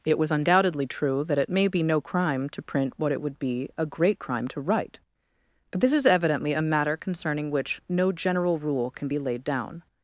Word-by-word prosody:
It 155 Hz, 0 st, +3 dB
was 155 Hz, 0 st, 0 dB
undoubtedly 155 Hz, -1 st, +4 dB
true 135 Hz, +1 st, -1 dB
that 150 Hz, -3 st, 0 dB
it 140 Hz, -, +1 dB
may 195 Hz, +2 st, +3 dB
be 185 Hz, -4 st, 0 dB
no 160 Hz, -1 st, +2 dB
crime 145 Hz, -4 st, -1 dB
to -, -, -10 dB
print 135 Hz, -3 st, -2 dB
what 150 Hz, -1 st, 0 dB
it 145 Hz, -, -2 dB
would 145 Hz, -2 st, -5 dB
be 130 Hz, 0 st, -3 dB
a 160 Hz, -, 0 dB
great 170 Hz, +7 st, +1 dB
crime 125 Hz, -1 st, -4 dB
to 140 Hz, -, -7 dB
write. 205 Hz, +10 st, -1 dB, 0.7 s
But -, -, -4 dB
this 255 Hz, +3 st, +4 dB
is 295 Hz, -3 st, +3 dB
evidently 160 Hz, -, +4 dB
a 155 Hz, -, 0 dB
matter 155 Hz, -1 st, +1 dB
concerning 155 Hz, -4 st, -4 dB
which 140 Hz, -2 st, -2 dB
no 180 Hz, +1 st, +2 dB
general 175 Hz, -1 st, 0 dB
rule 140 Hz, -5 st, -2 dB
can 140 Hz, +2 st, -7 dB
be 145 Hz, +1 st, -1 dB
laid 125 Hz, -3 st, -4 dB
down. 150 Hz, +5 st, -4 dB
150 Hz, 215 wpm, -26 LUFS, 140-175 Hz, 0.7 s, undoubtedly